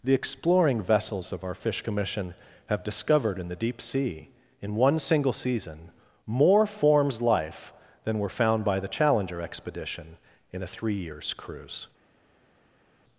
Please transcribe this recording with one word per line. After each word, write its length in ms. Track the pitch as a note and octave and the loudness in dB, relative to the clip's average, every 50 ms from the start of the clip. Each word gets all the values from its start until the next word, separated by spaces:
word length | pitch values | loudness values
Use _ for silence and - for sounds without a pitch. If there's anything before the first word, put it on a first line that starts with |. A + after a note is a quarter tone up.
| - | 4
The 100 | B2+ C3+ | 2 2
exploring 640 | B2+ - - - - - E3 F3+ F#3 F3 D3 B2 A2+ | 2 2 -4 -8 -2 2 4 4 6 4 4 2 0
vessels 500 | F#2+ F#2 A2 G2+ - - A2 F#2+ F2 - | 4 4 4 4 4 -2 -6 -6 -4 -6
of 120 | G2 E2+ F#2 | -8 -6 -6
our 100 | F#2 F2+ | -6 -8
Fish 300 | - - A2+ G2 - | -4 -4 -4 -4 -2
Commission 520 | - A#2 G#2 G2+ G2 F#2 - G#2+ F#2 F2+ F2 - - - - - _ | -4 -2 -2 -2 -2 -2 -4 -6 -6 -6 -10 -14 -20 -20 -20 -20 _
have 160 | - G#2+ G2 - | -2 -2 -2 -2
discovered 540 | G#2 - - - - D3+ D3+ B2 G#2+ F#2 | -6 -6 -6 0 2 2 2 2 0 -2
in 120 | F#2 F2 F2 | -2 -6 -6
the 60 | F2+ | -4
deep 260 | F2 A#2 A#2 A#2+ - | -2 -2 -4 -2 -4
sea, 480 | - - - C3+ C#3 A2+ E2 D#2 D2 - _ _ _ _ _ _ | -10 -4 -2 -2 -2 -2 -4 -8 -14 -18 _ _ _ _ _ _
in 140 | - G2+ G#2 | -8 -4 0
one 220 | G#2+ B2 C#3 D#3+ | 4 4 4 4
single 360 | D#3+ - - E3 D3+ C3+ C3+ A2+ | 2 2 2 2 2 4 0 -2
season, 580 | - - B2+ B2 A2 - F2 D#2 D#2 E2 F2 _ _ _ _ _ _ _ | 0 -2 -2 -2 0 -2 -6 -12 -14 -16 -18 _ _ _ _ _ _ _
more 400 | - A2+ B2+ C#3+ F3 G3 G#3+ G#3+ | -4 2 4 6 6 6 6 4
forms 540 | G#3 - - - D3+ D3+ D3 C#3+ C#3+ B2 A2 | 2 0 2 4 6 6 6 4 2 -2 0
life 540 | A#2+ A#2 A2 F2+ D#2 D#2 - - - - - - - - _ _ _ | 2 2 4 2 2 -4 -8 -14 -18 -20 -20 -20 -20 -20 _ _ _
than 120 | A2+ A2 | -2 0
were 120 | G#2+ G2+ F#2+ | 0 -2 -2
found 340 | - - A#2 A2+ A2+ A2 G#2 | 0 2 2 2 4 2 2
by 160 | G#2 F#2+ G2 | 0 2 2
the 80 | F#2+ | 2
Challenger 540 | F#2+ - - D#3 D3+ C3 G#2+ G2 F2 F2+ E2+ | 0 2 0 2 4 4 2 0 -2 -4 -6
Expedition 760 | E2+ E2 - - - F2+ E2+ F2 D#2+ - - - D#2+ D#2+ E2 _ _ _ _ _ _ _ | -6 -6 -8 -10 -10 -8 -8 -8 -8 -8 -10 -10 -12 -14 -18 _ _ _ _ _ _ _
in 100 | - F#2 | -8 -8
a 60 | F#2+ | -8
three 280 | E2+ - - - A2 G#2 | -8 -8 -4 -2 -2 -2
years' 380 | G2+ F2+ D#2+ D2+ D#2 - - - | -2 -4 -6 -8 -8 -8 -8 -8
cruise. 540 | - - - D#2 C#2+ C#2+ C#2 - - - - _ _ _ _ _ _ _ _ _ _ _ _ _ _ _ _ _ _ _ _ _ _ _ _ _ | -8 -10 -10 -10 -10 -10 -12 -12 -12 -12 -14 _ _ _ _ _ _ _ _ _ _ _ _ _ _ _ _ _ _ _ _ _ _ _ _ _